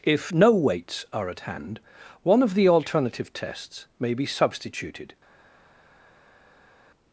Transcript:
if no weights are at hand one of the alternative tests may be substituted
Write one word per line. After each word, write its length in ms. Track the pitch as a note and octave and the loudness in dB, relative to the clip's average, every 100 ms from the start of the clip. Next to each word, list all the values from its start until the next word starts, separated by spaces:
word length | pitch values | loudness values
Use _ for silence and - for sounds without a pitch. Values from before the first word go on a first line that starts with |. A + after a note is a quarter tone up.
if 300 | - D3+ - | 0 0 0
no 240 | E3 A3 | 4 4
weights 500 | G#3+ C3+ F2+ - - - | 6 2 -2 -6 -14 -8
are 160 | A#2 F#2 | -8 -6
at 120 | F2 | -8
hand 400 | - - D#2 A2+ _ - - - | -12 -10 -10 -12 _ -20 -20 -6
one 180 | E3 A3+ | 2 4
of 140 | B3+ | 4
the 140 | F#3 F#3 | 4 6
alternative 640 | E3+ C#3+ D#3+ B2 - - | 4 2 -2 -2 -4 -10
tests 560 | - - - - - - _ | -8 -10 -10 -16 -20 -20 _
may 160 | A#2+ | -4
be 120 | A#2+ C#3 | -2 -4
substituted 880 | - C#3 - A2 - F2 - - - _ _ _ _ _ _ _ _ _ _ _ _ _ _ _ _ _ _ _ | 0 0 0 -12 -10 -12 -12 -16 -18 _ _ _ _ _ _ _ _ _ _ _ _ _ _ _ _ _ _ _